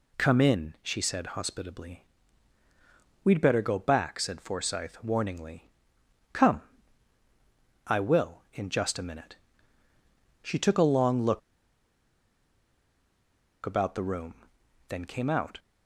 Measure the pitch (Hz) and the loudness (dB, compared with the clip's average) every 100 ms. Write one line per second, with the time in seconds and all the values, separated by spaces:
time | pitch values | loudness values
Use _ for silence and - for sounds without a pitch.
0 | _ - 143 127 139 104 78 - - - | _ 0 4 6 6 4 -4 -10 -8 -4
1 | - 92 87 - 104 - 90 - 85 92 | -4 -4 -8 -8 -8 -8 -12 -12 -16 -18
2 | _ _ _ _ _ _ _ _ _ _ | _ _ _ _ _ _ _ _ _ _
3 | _ _ 196 175 151 117 107 98 - 135 | _ _ 4 6 6 4 0 -2 2 2
4 | 90 - - 87 - 92 - 92 85 - | 0 -6 -8 -8 -8 -6 -4 -6 -8 -10
5 | 110 113 101 90 80 85 _ _ _ _ | -4 -2 -2 -6 -12 -16 _ _ _ _
6 | _ _ _ - 247 - - _ _ _ | _ _ _ 2 2 2 -10 _ _ _
7 | _ _ _ _ _ _ _ _ - 107 | _ _ _ _ _ _ _ _ -4 -2
8 | 101 160 87 - _ - 98 117 98 - | 2 2 2 -8 _ -10 -4 -2 -2 -4
9 | 90 80 - - _ _ _ _ _ _ | -10 -12 -16 -20 _ _ _ _ _ _
10 | _ _ _ _ - 151 202 196 156 135 | _ _ _ _ -6 0 2 4 4 4
11 | 127 127 113 107 _ _ _ _ _ _ | 4 2 0 0 _ _ _ _ _ _
12 | _ _ _ _ _ _ _ _ _ _ | _ _ _ _ _ _ _ _ _ _
13 | _ _ _ _ _ _ - 101 95 - | _ _ _ _ _ _ -4 -2 0 -2
14 | 92 90 82 - - _ _ _ _ 92 | -4 -4 -8 -16 -20 _ _ _ _ -10
15 | 87 - 127 156 73 - _ _ | -8 -4 -2 -2 -4 -12 _ _